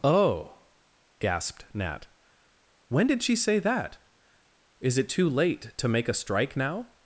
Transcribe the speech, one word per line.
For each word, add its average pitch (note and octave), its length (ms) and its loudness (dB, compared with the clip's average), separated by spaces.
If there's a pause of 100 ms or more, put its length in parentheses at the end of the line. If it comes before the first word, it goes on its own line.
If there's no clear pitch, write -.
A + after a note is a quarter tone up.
"Oh," C#3 540 2 (600)
gasped - 460 -4 (100)
Nat, F2+ 320 -6 (800)
"when D3+ 180 2
did C4 160 0
she A#3+ 140 0
say G#3+ 240 0
that? G3+ 400 -4 (800)
Is B2+ 180 0
it B2+ 100 0
too F3+ 220 2
late C#3 480 -2
to B2+ 100 -2
make A#2 220 2
a A#2+ 40 -2
strike A2 440 -2
now? D#3+ 300 -4 (180)